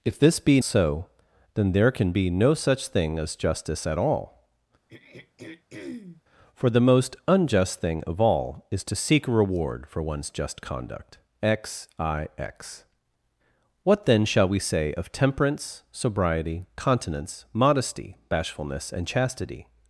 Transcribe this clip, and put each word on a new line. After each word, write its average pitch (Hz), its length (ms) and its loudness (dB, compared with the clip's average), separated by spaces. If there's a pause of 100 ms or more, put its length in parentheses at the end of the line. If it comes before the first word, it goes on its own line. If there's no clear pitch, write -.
If - 140 -2
this 160 220 6
be 139 240 4
so, 82 420 2 (480)
then 98 180 2
there 101 200 6
can 92 200 0
be 92 200 2
no 113 240 4
such - 320 -2
thing 80 320 -2
as 78 160 -6
justice 80 500 -4
at 80 120 -2
all; 113 520 -4 (2000)
for 127 160 0
the 120 100 4
most 127 360 4 (100)
unjust 147 540 2
thing 80 240 -4
of 85 160 -6
all 76 500 0
is 98 140 -4
to - 180 -6
seek 151 240 2
a 127 60 -2
reward 87 560 0
for 82 160 -6
one's 76 260 -6
just - 320 -8
conduct. - 560 -10 (240)
X - 460 -4 (100)
I 76 300 -2 (100)
X. - 460 -12 (1000)
What 202 240 2
then 107 180 6
shall 104 240 4
we 98 120 2
say 76 340 -2
of - 160 -8
temperance, 139 800 -2
sobriety, 85 760 -2 (100)
continence, 80 760 -4
modesty, 127 680 0 (100)
bashfulness, 76 640 -4
and 90 160 -6
chastity? 127 580 -4 (240)